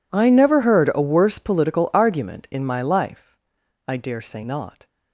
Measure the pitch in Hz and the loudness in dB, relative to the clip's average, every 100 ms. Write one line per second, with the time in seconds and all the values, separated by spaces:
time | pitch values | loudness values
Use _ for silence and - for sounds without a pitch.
0 | _ 190 240 247 277 302 233 202 139 - | _ 0 4 6 6 4 4 4 2 0
1 | 143 160 208 - - 180 151 165 170 196 | 0 2 2 -2 -4 0 0 -2 0 2
2 | 226 165 98 85 - 135 135 123 131 190 | 0 -2 -8 -12 -10 -8 -6 -4 -2 -2
3 | 127 - _ _ _ _ _ _ - 131 | -4 -10 _ _ _ _ _ _ -10 -10
4 | 127 117 - 110 113 143 95 _ _ _ | -8 -10 -10 -12 -8 -10 -10 _ _ _
5 | _ | _